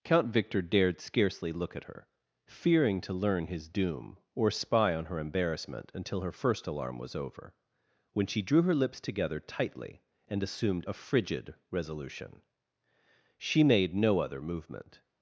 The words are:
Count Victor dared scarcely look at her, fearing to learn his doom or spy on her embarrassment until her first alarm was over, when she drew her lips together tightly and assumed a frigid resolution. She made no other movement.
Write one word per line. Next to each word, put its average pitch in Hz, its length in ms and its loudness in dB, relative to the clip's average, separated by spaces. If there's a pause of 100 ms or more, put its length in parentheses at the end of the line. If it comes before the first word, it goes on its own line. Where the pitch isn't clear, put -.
Count 165 240 2
Victor 107 340 0
dared 92 380 4
scarcely 95 520 0
look 85 240 -4
at - 80 -8
her, - 240 -16 (380)
fearing 139 560 2
to 98 120 -6
learn 92 340 0
his 82 220 -8
doom 82 520 -2 (160)
or 110 160 2
spy 107 440 2
on 80 120 -4
her 85 120 -4
embarrassment 78 760 -4
until 95 280 -6
her 90 100 -4
first - 360 -2
alarm 64 320 -6
was 62 160 -10
over, 67 400 -8 (580)
when 101 140 2
she - 140 -2
drew 143 220 4
her 180 120 2
lips 131 260 0
together 85 380 -4
tightly - 640 -6 (280)
and 101 140 -2
assumed 98 440 -2
a 98 100 -6
frigid - 640 -2 (140)
resolution. 76 720 -8 (960)
She - 260 4
made 101 300 6
no 101 260 4
other 69 220 -2
movement. 78 600 -10 (180)